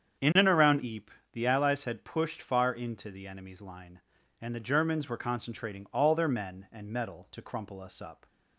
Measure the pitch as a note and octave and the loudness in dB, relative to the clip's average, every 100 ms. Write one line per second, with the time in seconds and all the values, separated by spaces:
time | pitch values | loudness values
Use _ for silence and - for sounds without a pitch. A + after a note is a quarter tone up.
0 | _ _ C#3+ F#3 G3 E3 D3+ C#3+ A#2+ A2 | _ _ 4 6 6 8 8 6 0 -8
1 | - - _ A#2 A#2+ C3+ C#3+ C#3+ - A2 | -12 -20 _ 0 2 4 4 2 -2 -6
2 | - - E3 - - B2 B2 A#2 A#2+ A2 | -4 -2 -2 -4 0 2 2 0 -6 -6
3 | G#2+ F#2+ G2 F#2+ F#2+ F#2 G2 F2+ F2+ F2+ | -10 -10 -12 -12 -12 -14 -14 -14 -16 -20
4 | _ _ _ _ A#2 A#2+ A2 C#3+ E3 D#3+ | _ _ _ _ -8 -6 0 2 2 -2
5 | C3 A#2 B2 A#2+ - A2 A2 G2 G2+ A#2+ | -2 -4 -2 -4 -6 -8 -8 -8 -6 2
6 | D3+ D#3+ D#3+ A#2+ F#2+ F#2 F#2+ A2+ G#2 A#2+ | 2 4 0 -2 -4 -10 -14 -14 -6 -4
7 | A2+ F#2+ - - - A#2 G2+ F#2+ F#2 - | -6 -8 -14 -16 -8 -8 -8 -12 -10 -10
8 | F2 D2+ _ _ _ | -12 -14 _ _ _